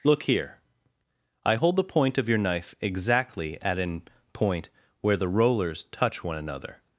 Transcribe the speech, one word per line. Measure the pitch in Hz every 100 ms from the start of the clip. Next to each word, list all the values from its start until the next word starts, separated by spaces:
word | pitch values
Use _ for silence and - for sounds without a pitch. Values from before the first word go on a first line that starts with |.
Look | 143 147
here. | - 104 71 - _ _ _ _ _ _ _ _
I | -
hold | 113 170 185
the |
point | 185 160 135 -
of | 117
your | 113
knife | 98 87 - -
exactly | 107 95 92 120 131 - 78 80
at | 101 92
an | 90 85 - _ _
point | - 101 87 - _ _ _
where | 104 98
the | 90
rollers | 98 117 117 87 78 -
touch | - 120 -
one | 87 78
another. | 76 69 71 - _